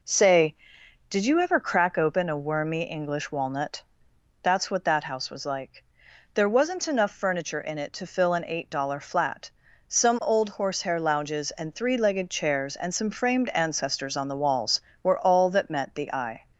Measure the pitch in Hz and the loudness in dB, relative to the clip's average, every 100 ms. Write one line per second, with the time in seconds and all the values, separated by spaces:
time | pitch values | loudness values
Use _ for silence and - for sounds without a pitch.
0 | - - 202 180 156 _ - - - _ | -2 4 6 8 4 _ -20 -20 -20 _
1 | _ 196 214 320 349 330 - 190 180 180 | _ -2 2 2 2 0 2 2 2 2
2 | 156 180 175 147 143 156 156 160 165 160 | 2 0 -2 -4 -2 -2 -2 -2 -4 -6
3 | 147 147 - 147 135 135 147 - _ _ | -4 -6 -4 -4 -4 -2 -6 -8 _ _
4 | _ _ _ _ 185 196 - 190 170 151 | _ _ _ _ 0 0 0 -2 2 0
5 | 151 131 - 135 143 135 131 - _ _ | 0 -10 -10 -10 -6 -6 -8 -20 _ _
6 | - - _ - 208 240 311 370 320 262 | -20 -20 _ 0 4 4 2 -2 -2 0
7 | 202 - 190 180 160 151 - 151 143 - | 0 0 -2 -2 -4 -6 -6 -6 -8 -8
8 | 180 - 180 175 - 165 - 147 139 143 | -8 2 2 2 -2 -8 -4 -4 -2 -4
9 | - 175 147 - - _ _ _ _ - | -2 0 0 -4 -16 _ _ _ _ 2
10 | 240 233 226 220 214 202 196 180 190 170 | 2 2 2 2 0 -2 -4 -2 -2 0
11 | 160 147 147 151 143 - 160 - 240 254 | 0 0 -2 -4 -6 -8 -10 -4 -2 2
12 | 214 196 180 - 160 139 139 - 175 180 | 2 0 -4 -2 0 0 -2 -6 -6 -2
13 | 214 - 247 254 247 - 160 151 139 - | -4 0 0 2 0 0 -2 -2 -4 -4
14 | 135 143 139 139 147 131 107 - _ _ | -4 -4 -4 0 0 0 0 -4 _ _
15 | 185 185 190 180 185 190 - 151 135 - | 0 2 4 6 6 2 0 -4 -4 -6
16 | 147 135 120 113 _ | -4 -4 -4 -8 _